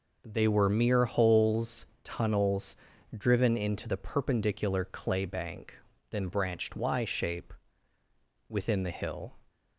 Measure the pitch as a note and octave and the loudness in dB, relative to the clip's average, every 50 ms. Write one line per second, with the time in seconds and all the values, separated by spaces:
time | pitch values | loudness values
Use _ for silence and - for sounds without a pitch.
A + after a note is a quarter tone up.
0 | _ _ _ _ _ A2+ G#2 A2 A2 A2 G#2 G#2 G2+ G2 G2+ A2+ A#2+ A#2+ B2+ B2 | _ _ _ _ _ -6 -2 0 2 2 4 4 4 4 4 2 4 4 4 4
1 | B2 A#2 - - A#2 A2+ A2+ A2 A2 A2 A2 A2+ A#2 - - - - _ _ _ | 2 2 2 4 6 6 6 6 6 4 2 0 0 -2 -2 -4 -6 _ _ _
2 | _ - - - A#2 G#2+ G#2+ G2+ G2+ G2 G2 G2 - - - - - - - - | _ -12 -4 -2 0 0 2 2 2 0 0 0 -2 -4 -6 -8 -16 -20 -20 -20
3 | _ _ - G#2 - B2 B2 A#2 B2 A#2+ A2+ A2+ G#2 G#2 G#2+ - - A2 G#2 - | _ _ -12 -2 2 4 4 4 4 2 2 2 0 0 -2 -2 -2 -2 -4 -4
4 | - - - D3+ - - B2+ A2+ G#2 G#2+ F#2+ - - G2+ F#2+ F#2+ F2+ - - - | -4 -2 -2 -2 0 0 0 2 0 0 -2 0 -2 0 0 0 -2 -4 -8 -6
5 | - A#2+ F#2+ F#2+ G2 F#2 F#2 F2+ E2+ E2 E2+ G2 - - - - - _ _ _ | -4 -2 -2 0 -2 -4 -4 -6 -6 -6 -10 -12 -14 -18 -20 -20 -20 _ _ _
6 | _ _ - G#2 G2 F2+ F2 G2+ F#2+ F#2 F2+ F2 - - - G#2+ A2 C3+ C#3+ B2+ | _ _ -4 -4 -4 -2 0 0 -2 -2 -4 -6 -8 -8 -6 -4 -4 -2 -2 -2
7 | A#2 - - - - E2+ E2+ E2+ - - - - _ _ _ _ _ _ _ _ | -2 -4 -4 -4 -2 -2 -4 -6 -8 -14 -20 -20 _ _ _ _ _ _ _ _
8 | _ _ _ _ _ _ _ _ _ _ A2+ G2+ - - G#2+ F#2+ F#2 F2+ - - | _ _ _ _ _ _ _ _ _ _ -4 -4 0 0 0 0 0 -2 -4 -4
9 | - E2 D#2 - - C3 - - _ _ _ _ _ _ _ | -6 -6 -6 -6 -10 -12 -14 -20 _ _ _ _ _ _ _